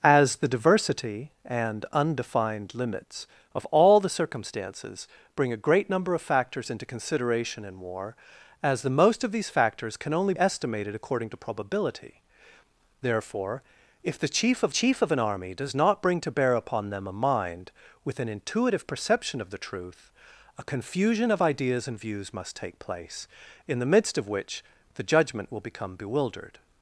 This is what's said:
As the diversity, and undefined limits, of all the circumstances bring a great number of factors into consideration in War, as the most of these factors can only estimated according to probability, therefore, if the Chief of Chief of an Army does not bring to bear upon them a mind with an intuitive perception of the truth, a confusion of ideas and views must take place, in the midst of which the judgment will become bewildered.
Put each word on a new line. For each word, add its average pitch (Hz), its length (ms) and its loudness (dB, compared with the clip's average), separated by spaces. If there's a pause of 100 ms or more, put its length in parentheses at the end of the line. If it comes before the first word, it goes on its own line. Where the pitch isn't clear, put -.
As 143 340 8
the 143 100 -2
diversity, 127 800 2 (160)
and 113 480 -2
undefined 120 800 0
limits, - 540 -6 (260)
of - 140 -4
all 185 320 8
the 190 100 0
circumstances 104 1000 -6 (280)
bring 131 180 2
a 107 140 -4
great 185 240 4
number 185 240 0
of 160 80 -4
factors 131 480 0
into 117 160 -6
consideration 117 760 -2
in 95 160 -12
War, 92 360 -8 (480)
as 135 180 0
the 139 80 -2
most 170 340 4
of 233 80 -2
these 214 200 -4
factors 113 460 0
can - 140 -6
only 185 260 0
estimated 107 560 -2
according 113 360 -4
to - 60 -10
probability, 113 880 -6 (800)
therefore, 110 640 -2 (400)
if 165 140 -4
the 151 100 -2
Chief - 340 2
of 175 120 0
Chief 247 320 2
of 160 120 2
an 135 60 2
Army 95 340 -2
does 135 200 -8
not 170 280 4
bring 180 180 2
to 151 120 -6
bear 131 240 4
upon 107 340 -2
them 98 180 -4
a 95 60 -8
mind 98 580 -2 (320)
with - 160 -6
an 120 80 -4
intuitive 208 580 -2
perception - 540 0
of 95 100 -8
the 98 80 -10
truth, - 520 -10 (480)
a - 60 -16
confusion 208 680 0
of 190 100 2
ideas 127 460 0
and 113 100 -8
views 101 360 -8
must 92 200 -10
take - 260 -12
place, - 480 -10 (380)
in 127 140 -2
the 123 60 0
midst 190 320 4
of 104 100 -2
which - 340 -4 (340)
the 131 80 -8
judgment 131 500 2
will 107 80 -6
become 95 340 -8
bewildered. 110 640 -4 (220)